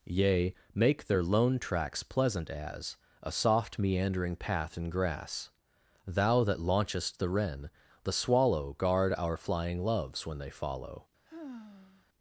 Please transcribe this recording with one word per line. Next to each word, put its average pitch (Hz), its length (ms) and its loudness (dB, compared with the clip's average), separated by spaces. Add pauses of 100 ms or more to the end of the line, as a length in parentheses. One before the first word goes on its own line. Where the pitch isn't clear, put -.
Yea, 92 500 2 (180)
make 123 320 2
their 92 180 2
lone 117 360 2
tracks 80 420 -2
pleasant 98 480 -2
as - 460 -8 (260)
A - 100 -6
soft 110 460 2
meandering 92 580 0
path 82 400 -4
in 85 140 -4
grass. 82 600 -4 (580)
Thou 104 360 4
that 101 160 0
launchest 90 600 0
the 90 100 0
wren, 85 400 -2 (340)
the 92 100 -2
swallow 107 600 2
Guard 92 420 2
our 85 220 -2
flying 87 460 -2
loves 95 420 -2
when 76 140 -6
they 69 100 -8
follow. 65 580 -8 (1120)